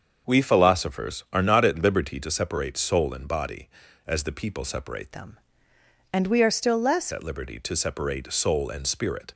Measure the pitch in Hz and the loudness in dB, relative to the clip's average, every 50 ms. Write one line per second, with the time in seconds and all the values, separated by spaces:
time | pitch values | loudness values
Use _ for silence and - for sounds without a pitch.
0 | _ _ _ _ _ - 127 131 135 - 120 98 90 90 92 87 - 85 - - | _ _ _ _ _ 4 4 4 6 6 6 8 8 8 6 4 -2 -6 -6 -6
1 | 57 62 - - - _ - 92 95 98 104 117 117 110 80 85 80 101 95 92 | -8 -8 -10 -12 -14 _ 0 0 4 4 4 6 6 4 2 4 2 4 4 2
2 | 73 - - 67 - 80 - - - - - 76 69 69 - - - - 98 87 | 0 0 -8 -8 -6 -6 -2 -2 -2 -2 -2 -4 -4 -4 -4 -6 -2 0 2 2
3 | 78 65 64 65 67 69 80 78 71 53 52 - - _ _ - - - _ _ | 2 0 -4 -8 -6 -4 -4 -4 -4 -6 -10 -14 -16 _ _ -20 -20 -20 _ _
4 | _ - 78 76 73 - 71 - - 107 - - 62 - - 62 - - 58 50 | _ -4 -4 -2 -2 -6 -6 -4 -6 -6 -6 -6 -8 -6 -6 -8 -8 -8 -10 -10
5 | 50 - - - 95 87 - _ _ _ _ _ _ _ _ _ _ _ _ _ | -10 -12 -14 -14 -14 -14 -18 _ _ _ _ _ _ _ _ _ _ _ _ _
6 | _ _ - 190 190 185 226 240 226 220 208 - - 240 233 226 233 254 311 359 | _ _ -2 -2 0 2 4 4 4 4 2 2 0 0 2 2 2 2 0 0
7 | - - - - - 80 - - 65 62 57 58 - - 87 - - 80 - - | -2 -6 -10 -8 -8 -8 -8 -8 -8 -10 -12 -10 -8 -4 -4 -2 -2 -4 -4 -2
8 | 76 71 69 67 65 - - - - 98 80 73 71 57 58 71 69 - - - | -4 -4 -4 -4 -6 -4 -4 -2 0 2 0 0 -2 -4 -8 -6 -6 -6 -4 -2
9 | 117 98 62 50 - - - | -4 -4 -4 -6 -10 -14 -20